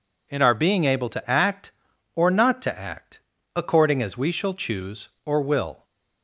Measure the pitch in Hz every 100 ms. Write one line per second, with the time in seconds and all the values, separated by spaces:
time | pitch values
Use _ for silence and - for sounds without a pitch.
0 | _ _ _ 143 131 110 165 202 147 131
1 | 120 - - 135 190 190 - _ _ _
2 | _ - 175 190 247 254 - 90 95 -
3 | _ - _ _ _ 175 165 165 151 139
4 | 104 120 147 170 196 185 - 101 95 107
5 | - _ - 147 139 143 82 67 _ _
6 | _ _